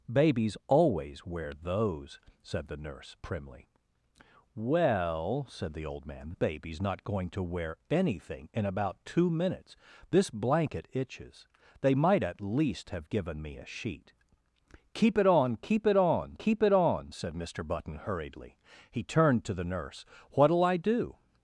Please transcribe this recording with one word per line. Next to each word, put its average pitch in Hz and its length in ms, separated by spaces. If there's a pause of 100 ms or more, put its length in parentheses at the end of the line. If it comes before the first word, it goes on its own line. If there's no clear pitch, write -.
(100)
"Babies 120 460 (100)
always 90 600
wear 80 260
those," 87 640 (220)
said 76 280
the 76 80
nurse 73 440
primly. 69 480 (840)
"Well," 110 920
said 80 280
the 80 100
old 71 220
man, 73 300
"baby's 80 500
not 92 220
going 92 280
to 95 120
wear 85 320 (140)
anything 120 640
in 107 100
about 98 400
two 175 260
minutes. 165 460 (360)
This 196 180
blanket 120 640
itches. - 560 (320)
They 135 120
might 156 300
at 87 160
least 110 520
have 85 180
given 82 320
me 71 160
a - 80
sheet." - 480 (800)
"Keep 220 240
it 196 100
on! 127 300
Keep 220 280
it 202 120
on 101 400
keep 214 280
it 208 120
on!" 101 400
said 82 240
Mister 85 260
Button 78 360
hurriedly. 73 600 (320)
He 113 140
turned 147 400
to 104 100
the 87 100
nurse. 87 400 (280)
"What'll 160 320
I 180 140
do?" 214 400 (260)